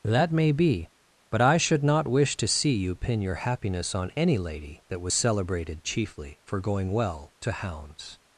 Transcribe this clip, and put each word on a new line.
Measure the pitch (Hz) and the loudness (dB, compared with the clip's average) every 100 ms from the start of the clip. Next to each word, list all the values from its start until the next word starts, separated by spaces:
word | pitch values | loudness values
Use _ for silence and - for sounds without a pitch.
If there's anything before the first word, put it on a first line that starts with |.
"That | 107 120 170 | 2 2 2
may | 160 156 | 2 2
be, | 143 170 95 82 _ _ _ _ | 4 2 2 -4 _ _ _ _
but | 110 | 2
I | 123 165 | 4 4
should | - 156 | 4 2
not | 143 151 135 | 4 2 2
wish | 127 139 - | 2 2 0
to | 110 | 0
see | - 147 | 2 2
you | 113 92 | 2 0
pin | 90 - 113 | -2 -2 0
your | 95 | 0
happiness | 90 120 123 104 90 85 | -2 -2 -2 -2 -2 -2
on | 98 92 | -2 -2
any | - 175 120 | 0 2 2
lady | 85 76 76 76 _ | -2 -8 -10 -16 _
that | 90 | -6
was | 90 | -2
celebrated | - 120 104 92 90 82 80 | 0 2 2 0 -4 -4 -8
chiefly | - - 107 - 73 73 | -6 -4 -4 -6 -14 -16
for | - 101 | -6 -4
going | 101 101 92 | 0 0 0
well | 107 110 78 73 _ | 0 -2 -4 -14 _
to | - | -8
hounds." | - 98 78 73 - - - _ | -6 -8 -8 -12 -16 -18 -20 _